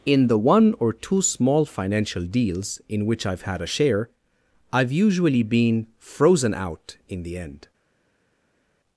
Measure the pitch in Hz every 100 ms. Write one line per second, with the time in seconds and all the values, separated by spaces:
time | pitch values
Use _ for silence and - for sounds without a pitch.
0 | - 139 123 110 120 202 220 214 117 -
1 | - 190 185 - 127 147 151 - 95 104
2 | 104 95 87 120 113 87 101 - - 104
3 | 104 113 104 92 - 92 85 - 147 101
4 | 117 _ _ _ _ _ _ 123 131 147
5 | 214 180 175 127 107 117 117 113 110 _
6 | - - 151 180 123 92 92 78 - -
7 | _ 92 85 90 82 71 - _ _ _
8 | _ _ _ _ _ _ _ _ _